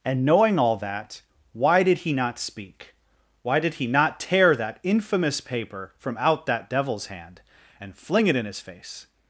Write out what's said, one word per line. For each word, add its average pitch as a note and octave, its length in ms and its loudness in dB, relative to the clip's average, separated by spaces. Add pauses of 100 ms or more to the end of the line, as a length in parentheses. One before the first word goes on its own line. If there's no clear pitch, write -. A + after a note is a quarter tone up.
And C3 220 0
knowing G3 320 4
all A2+ 200 2
that, G2+ 440 -8 (320)
why D#3+ 300 4
did F#3 160 2
he D#3 140 -4
not B2+ 260 -2
speak? - 560 -14 (480)
Why B2+ 160 2
did D#3 160 -2
he C3 120 -4
not C#3 320 2
tear F3+ 360 4
that A2 280 -8
infamous F#3 580 0
paper G2+ 580 -8
from A#2+ 200 -8
out D#3 260 2
that A#2 260 -4
devil's B2+ 380 -4
hand F2+ 340 -16 (400)
and G2+ 160 -14
fling G3+ 320 0
it C#3+ 80 4
in A#2 100 -2
his G2+ 140 -10
face? - 460 -18 (240)